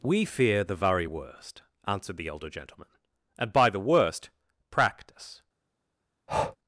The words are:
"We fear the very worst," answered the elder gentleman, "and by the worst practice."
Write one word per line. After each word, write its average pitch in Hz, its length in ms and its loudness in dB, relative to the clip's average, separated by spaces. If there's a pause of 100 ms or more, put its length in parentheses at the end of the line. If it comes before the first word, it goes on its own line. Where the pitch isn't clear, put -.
"We 202 220 0
fear 104 380 2
the 95 120 -4
very 90 300 2
worst," 78 600 -12 (220)
answered 101 300 -4
the 82 140 -8
elder 78 200 -10
gentleman, - 380 -16 (500)
"and 117 140 -6
by 123 180 6
the 98 120 -2
worst 113 480 2 (420)
practice." - 720 -4 (1200)